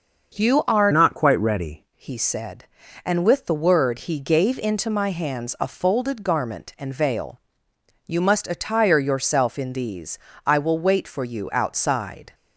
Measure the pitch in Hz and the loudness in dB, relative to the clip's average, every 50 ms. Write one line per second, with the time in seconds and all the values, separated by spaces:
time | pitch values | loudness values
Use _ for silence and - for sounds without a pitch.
0 | _ _ _ _ _ _ - - 208 233 262 285 - - 226 214 202 202 147 156 | _ _ _ _ _ _ -4 0 2 2 2 2 2 2 2 4 4 4 6 6
1 | 165 - - - - 143 131 85 104 110 107 95 87 78 78 - _ _ _ _ | 4 4 2 2 4 4 4 4 2 0 0 0 -4 -6 -8 -12 _ _ _ _
2 | - - 131 117 - - - 110 113 101 92 - - _ _ _ - - - - | -12 -10 -8 -6 -4 -4 -4 -6 -8 -10 -12 -14 -20 _ _ _ -20 -20 -20 -10
3 | _ 180 175 175 175 202 277 277 _ - 165 151 156 175 185 165 139 127 120 - | _ -2 -2 2 4 4 4 2 _ -4 -4 0 2 4 4 4 4 2 0 -4
4 | - - 165 143 139 - 160 156 185 233 262 262 - 214 214 208 - 226 214 208 | -4 -6 -6 -6 0 2 2 4 4 2 0 -2 -2 -2 -2 -2 -2 -2 -2 -2
5 | 202 202 180 165 175 143 135 123 120 120 - - 170 - - - - 185 202 247 | -2 -2 -2 -4 -4 -4 -4 -4 -6 -8 -4 -6 -6 -6 -4 -2 0 0 2 2
6 | 233 269 269 226 190 190 165 151 127 117 107 85 - - - - 139 135 131 131 | -2 -4 -6 -4 -2 0 0 0 0 -4 -6 -10 -12 -18 -14 -10 -8 -8 -2 0
7 | 156 139 120 101 78 62 - _ _ _ _ _ _ _ _ _ _ _ _ _ | 0 0 0 -2 -4 -8 -12 _ _ _ _ _ _ _ _ _ _ _ _ _
8 | _ - 165 170 180 190 208 208 - - 170 _ - - 220 226 226 196 165 147 | _ -4 -2 0 2 2 2 0 0 -6 -6 _ -6 -4 0 2 4 4 4 4
9 | 139 139 135 131 - - 156 139 131 117 - - 135 127 127 131 127 113 98 87 | 4 0 -2 -2 -2 0 2 2 2 2 -2 -6 -8 -6 -4 -4 -4 -4 -6 -8
10 | 82 - - - - - - - _ - 147 147 143 160 160 165 160 190 196 202 | -10 -12 -14 -16 -18 -20 -20 -6 _ 0 0 2 2 0 -2 0 2 2 0 0
11 | - - - 143 127 120 120 107 98 - - 123 110 - - - - 147 135 120 | -2 -6 -8 -6 -6 -4 -4 -6 -6 -2 0 0 0 0 -2 -2 -2 0 0 0
12 | 104 95 - - - - _ _ _ _ _ | -2 -8 -10 -14 -18 -20 _ _ _ _ _